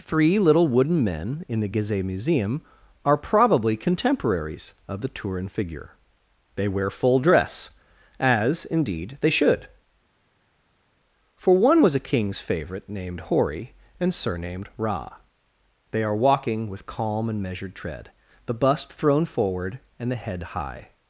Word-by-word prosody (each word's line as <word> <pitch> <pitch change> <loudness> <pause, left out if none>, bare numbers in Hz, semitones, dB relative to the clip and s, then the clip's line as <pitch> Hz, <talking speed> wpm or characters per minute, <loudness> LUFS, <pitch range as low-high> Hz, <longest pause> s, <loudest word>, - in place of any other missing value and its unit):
Three 160 +5 +3
little 165 -2 +6
wooden 135 +5 +3
men 110 - -4
in 115 -2 -3
the 105 -2 -2
Gizeh 105 -1 -2
Museum 110 - -1 0.4
are 145 +1 +5
probably 145 - +4
contemporaries 175 - -1
of 100 0 -7
the 130 - -4
Turin 95 -6 -6
figure. 90 -7 -7 0.6
They 100 +1 -1
wear 95 0 -1
full 125 +6 +3
dress, - - +3 0.5
as, 130 +4 +2
indeed, 135 - -3
they 155 - +4
should, - - +3 1.7
for 185 -2 +5
one 295 - +6
was 185 - +6
a 135 - -2
king's 105 -8 -1
favourite 95 +3 -6
named 90 -4 -8
Hori, 115 - -1 0.3
and 180 0 +1
surnamed 90 - -4
Ra. 110 -5 -4 0.7
They 110 - -1
are 105 -1 -1
walking 120 -3 +2
with 95 0 -12
calm 110 0 -3
and 110 -2 -4
measured 95 0 -8
tread, - - -11 0.4
the 120 - -3
bust 135 +3 +1
thrown 150 +2 +2
forward, 95 - -3 0.2
and 120 +1 -3
the 125 - -2
head 110 -7 -8
high. - - -9
110 Hz, 140 wpm, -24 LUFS, 95-145 Hz, 1.7 s, little